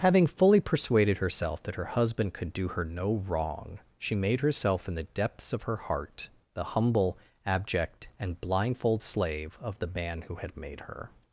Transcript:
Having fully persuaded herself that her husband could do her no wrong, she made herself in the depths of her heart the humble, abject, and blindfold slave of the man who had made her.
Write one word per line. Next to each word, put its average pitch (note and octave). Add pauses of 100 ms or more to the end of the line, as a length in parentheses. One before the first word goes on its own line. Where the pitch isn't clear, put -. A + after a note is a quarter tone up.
Having F#3
fully G3
persuaded G#2
herself E2+
that -
her -
husband A#2
could E2+
do F#2
her F2+
no F2
wrong, D#2+ (220)
she -
made G2+
herself A2
in F2+
the E2
depths -
of A#2
her A2+
heart - (260)
the -
humble, A2 (260)
abject, F#2+ (100)
and F2+
blindfold A2
slave D#2
of A2+
the F2
man E2+
who F2
had F2+
made C#2+
her. - (220)